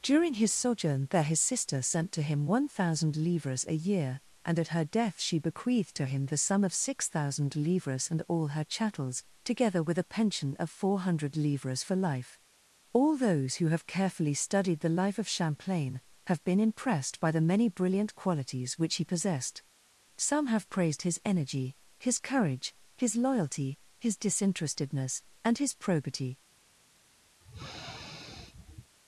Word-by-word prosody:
During 310 Hz, +3 st, +5 dB
his 220 Hz, -4 st, +3 dB
sojourn 170 Hz, -, +1 dB
there 180 Hz, -, +5 dB
his 160 Hz, +1 st, +2 dB
sister 150 Hz, -, +2 dB
sent 170 Hz, +6 st, +1 dB
to 160 Hz, -, -1 dB
him 145 Hz, -1 st, 0 dB
one 245 Hz, -, +3 dB
thousand 165 Hz, -, 0 dB
livres 155 Hz, -5 st, -1 dB
a 160 Hz, -, -1 dB
year, 155 Hz, -6 st, -1 dB, 0.2 s
and 170 Hz, -1 st, 0 dB
at 165 Hz, -2 st, 0 dB
her 165 Hz, +1 st, +1 dB
death 210 Hz, +5 st, -1 dB
she 170 Hz, -, +1 dB
bequeathed 195 Hz, -, -1 dB
to 145 Hz, -, -1 dB
him 135 Hz, +1 st, -2 dB
the 145 Hz, +1 st, +1 dB
sum 200 Hz, 0 st, +4 dB
of 185 Hz, -3 st, 0 dB
six 270 Hz, +8 st, +1 dB
thousand 145 Hz, -3 st, -2 dB
livres, 150 Hz, -4 st, 0 dB
and 165 Hz, 0 st, -2 dB
all 165 Hz, -3 st, 0 dB
her 155 Hz, +1 st, -3 dB
chattels, 150 Hz, -, -3 dB, 0.2 s
together 220 Hz, -8 st, +2 dB
with 175 Hz, +3 st, 0 dB
a -, -, +2 dB
pension 175 Hz, -8 st, -1 dB
of 165 Hz, -2 st, -4 dB
four 195 Hz, -1 st, 0 dB
hundred 160 Hz, -5 st, -1 dB
livres 140 Hz, -3 st, -1 dB
for 190 Hz, -, -1 dB
life. 155 Hz, -10 st, -2 dB, 0.5 s
All 285 Hz, +6 st, +6 dB
those 170 Hz, -, +1 dB
who 170 Hz, -, +2 dB
have 165 Hz, 0 st, 0 dB
carefully 175 Hz, -5 st, 0 dB
studied 185 Hz, +2 st, +1 dB
the 170 Hz, -, 0 dB
life 185 Hz, +5 st, +1 dB
of 215 Hz, -, -2 dB
Champlain, 155 Hz, -5 st, -2 dB, 0.2 s
have 180 Hz, -5 st, -1 dB
been 185 Hz, +1 st, +3 dB
impressed 220 Hz, -, 0 dB
by 165 Hz, -, +2 dB
the 160 Hz, 0 st, +2 dB
many 195 Hz, +9 st, +4 dB
brilliant 190 Hz, +2 st, 0 dB
qualities 135 Hz, -7 st, -3 dB
which 160 Hz, -1 st, +2 dB
he 170 Hz, -, -1 dB
possessed. 170 Hz, -5 st, -2 dB, 0.6 s
Some 295 Hz, 0 st, +2 dB
have 220 Hz, -5 st, 0 dB
praised 165 Hz, -6 st, 0 dB
his 175 Hz, -2 st, 0 dB
energy, 140 Hz, -9 st, -1 dB, 0.2 s
his 250 Hz, -1 st, +2 dB
courage, 190 Hz, -, 0 dB, 0.2 s
his 245 Hz, -3 st, +1 dB
loyalty, 170 Hz, -, 0 dB, 0.2 s
his 225 Hz, -5 st, 0 dB
disinterestedness, 155 Hz, -9 st, -1 dB, 0.2 s
and 230 Hz, +1 st, +3 dB
his 280 Hz, -3 st, +1 dB
probity. 140 Hz, -6 st, -2 dB
170 Hz, 160 wpm, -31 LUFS, 145-200 Hz, 0.6 s, All